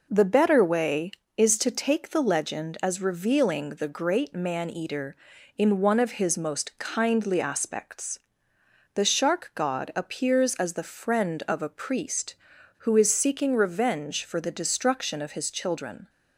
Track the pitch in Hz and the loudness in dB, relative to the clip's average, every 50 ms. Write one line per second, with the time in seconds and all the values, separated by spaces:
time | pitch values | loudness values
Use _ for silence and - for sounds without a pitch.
0 | _ _ 214 202 208 185 196 269 320 349 320 254 196 165 170 165 160 151 143 151 | _ _ 2 4 4 6 6 4 6 6 6 6 6 4 2 0 0 0 0 -2
1 | 165 196 - _ _ _ _ - 220 220 220 - - 254 254 - - 277 294 - | -4 -6 -10 _ _ _ _ 2 4 4 4 2 0 -2 -2 -2 0 0 0 0
2 | - - - 320 277 214 175 156 151 - 175 156 156 160 160 - - 185 180 190 | -2 -2 -2 0 2 2 2 0 0 -2 -6 -6 -6 -8 -6 -4 -4 -4 -2 -2
3 | 190 190 180 170 180 220 269 302 269 196 156 147 147 147 147 - 151 147 147 - | -2 -4 -4 -2 -2 0 2 4 2 2 0 -2 -4 -8 -6 -6 -6 -6 -4 -4
4 | 165 175 185 247 294 - - 180 180 180 170 170 170 165 - 170 160 160 147 147 | -2 0 0 0 0 -2 -6 -4 -4 -2 -2 -4 -4 -6 -6 -8 -6 -6 -6 -6
5 | 139 139 - _ - - - - - _ _ - 208 214 202 190 190 208 208 226 | -6 -8 -12 _ -20 -20 -20 -20 -20 _ _ 2 4 4 4 4 4 4 4 4
6 | 247 233 - - 196 170 - 175 160 156 147 - - - _ _ - - - 226 | 2 0 0 -2 0 0 0 -2 -2 -4 -4 -4 -8 -8 _ _ -10 -6 -2 0
7 | 226 226 226 226 208 202 185 170 - 139 143 - - - - - - _ - - | 2 2 2 2 2 2 0 0 0 0 -4 -4 -6 -6 -8 -10 -10 _ -14 -12
8 | - - - - _ _ _ _ _ _ _ _ _ _ _ _ _ _ _ - | -10 -10 -10 -10 _ _ _ _ _ _ _ _ _ _ _ _ _ _ _ 0
9 | 202 - - - 262 285 339 339 - - _ - 156 143 131 135 160 - - 185 | 2 2 2 4 4 4 2 2 -2 -14 _ -2 -2 -2 -2 -4 -6 -4 -6 -6
10 | 180 _ - - 262 254 254 262 262 247 - - 180 170 170 - 160 - - - | -6 _ -6 -2 0 2 4 4 4 2 2 -2 -4 -4 -4 -6 -8 -8 -14 -8
11 | - - 233 226 202 175 160 151 - - 160 151 156 151 _ - - - 269 226 | -2 0 0 2 0 0 -2 -4 -2 -4 -2 -2 -4 -8 _ -10 -6 -4 -4 -4
12 | - - - - - - - _ _ - - - - _ _ _ - 233 220 220 | -2 -4 -6 -6 -6 -8 -14 _ _ -20 -20 -20 -20 _ _ _ 0 4 6 6
13 | 214 208 - - - 277 277 - 285 277 262 226 208 185 170 185 240 254 196 147 | 6 6 2 2 0 0 0 0 0 0 2 2 2 0 2 0 0 0 0 -2
14 | 147 147 - - - - - 170 160 170 - - 170 - - - - 254 262 262 | -4 -6 -8 -8 -8 -4 -6 -4 -4 -4 -6 -4 -4 -4 -4 0 0 0 0 0
15 | - - - 147 147 151 - 160 147 - - - - 185 170 160 139 117 98 - | -4 -6 -4 -6 -6 -6 -6 -6 -8 -6 -8 -4 -2 -2 -2 -2 -4 -12 -12 -14
16 | - _ _ _ _ _ _ | -18 _ _ _ _ _ _